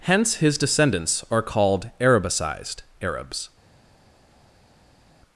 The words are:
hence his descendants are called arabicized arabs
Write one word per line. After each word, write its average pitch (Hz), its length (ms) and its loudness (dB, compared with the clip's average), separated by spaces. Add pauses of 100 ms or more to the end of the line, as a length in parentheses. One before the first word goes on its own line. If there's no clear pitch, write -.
hence 202 320 2
his 151 200 2
descendants 127 720 0
are 113 120 2
called 101 480 0 (100)
arabicized 87 840 0 (180)
arabs 67 480 -8 (1900)